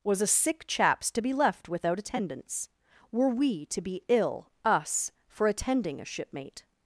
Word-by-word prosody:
Was 205 0 +1
a 210 - +2
sick 320 - +5
chaps - - +3
to 230 - -2
be 255 +3 -1
left 270 - +1
without 175 +1 -1
attendance? 250 +4 -5 0.4
Were 255 +4 +3
we 245 - 0
to 200 - -4
be 185 0 -8
ill 240 - +1 0.2
us - - +2 0.2
for 215 - 0
attending 255 +5 -1
a - - -13
shipmate? - - -10
225 Hz, 165 wpm, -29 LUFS, 195-260 Hz, 0.4 s, sick